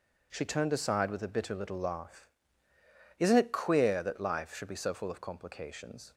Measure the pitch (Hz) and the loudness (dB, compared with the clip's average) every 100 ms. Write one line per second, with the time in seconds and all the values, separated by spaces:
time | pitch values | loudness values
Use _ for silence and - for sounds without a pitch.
0 | _ _ _ - 143 151 151 143 - 101 | _ _ _ -6 -2 0 2 0 2 2
1 | 98 101 101 113 - 98 98 92 90 85 | 2 -2 -2 -4 -2 -6 -4 -2 -2 -4
2 | 82 - - _ _ _ _ _ _ - | -10 -18 -20 _ _ _ _ _ _ -20
3 | - _ 180 240 233 - - 160 120 92 | -20 _ 6 6 6 -2 4 6 6 4
4 | 90 - 98 80 78 - 95 95 98 87 | -2 -2 -2 -2 -4 -10 -8 -4 -4 -4
5 | 98 87 - 90 87 - 76 - - - | -6 -6 -10 -10 -12 -10 -10 -10 -14 -14
6 | - | -16